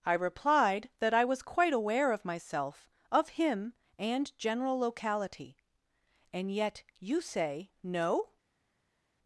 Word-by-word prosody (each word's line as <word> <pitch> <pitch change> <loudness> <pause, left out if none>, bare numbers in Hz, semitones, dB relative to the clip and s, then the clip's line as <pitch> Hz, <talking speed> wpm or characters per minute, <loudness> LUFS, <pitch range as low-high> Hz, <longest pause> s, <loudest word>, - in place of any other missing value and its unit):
I 175 - +4
replied 205 - +3
that 225 -1 +2
I 235 +1 +7
was 260 +1 -1
quite 350 -3 +3
aware 240 +4 +3
of 210 -2 -3
myself, 160 -5 -5 0.2
of 315 0 +4
him, 240 -9 -1 0.3
and 255 +7 -2
general 255 +4 0
locality. 210 - -3 0.8
'And 185 +2 -4
yet 210 0 -2 0.2
you 265 - -1
say 170 - -4
No?' 180 - 0
220 Hz, 125 wpm, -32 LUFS, 180-260 Hz, 0.8 s, I